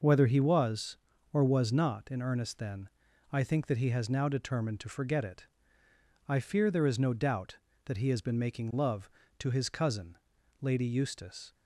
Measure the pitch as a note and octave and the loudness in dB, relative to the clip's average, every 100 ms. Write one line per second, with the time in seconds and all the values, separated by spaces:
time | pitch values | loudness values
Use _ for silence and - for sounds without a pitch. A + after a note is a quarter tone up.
0 | D3 C#3+ C3 C3+ C#3 E3+ A#2+ A2 - - | 6 6 6 6 4 4 2 -2 -8 -14
1 | _ _ _ D3+ C3 C3+ A#2 C3+ E3 G#2 | _ _ _ 2 4 4 4 2 2 -2
2 | - C3 B2+ B2 A2+ - G#2+ G2 G2 _ | -8 -6 -2 -2 -4 -6 -8 -8 -12 _
3 | _ _ _ C#3 C3 D#3+ - B2 B2+ B2 | _ _ _ -4 0 0 0 0 0 0
4 | A2+ C3 C#3+ C#3 - B2 A2 G#2+ G#2+ - | 0 0 0 -2 -2 -4 -2 -6 -8 -8
5 | C3 D3+ G#2+ F2+ - _ _ _ _ _ | -2 -2 -4 -10 -20 _ _ _ _ _
6 | _ _ - C#3 - G3+ G#3+ F3 D3 A#2+ | _ _ -4 -4 0 0 2 2 2 2
7 | C3 A#2 C#3+ G#2+ F#2+ - _ _ - G#2 | 0 0 -2 -2 -6 -18 _ _ -8 -2
8 | C3 A#2+ B2 A#2 A#2+ A#2+ A2+ A#2+ C#3+ G#2+ | 0 0 -2 -2 -2 -4 -6 -2 -2 -2
9 | - _ _ _ C3+ C3 B2+ - D#3+ G#2+ | -10 _ _ _ -2 -2 -2 -2 -2 -2
10 | E2+ F2 _ _ _ _ C3+ B2+ B2 B2 | -8 -18 _ _ _ _ -4 -2 0 -2
11 | C#3 - F#2 - - _ | -2 -6 -14 -16 -20 _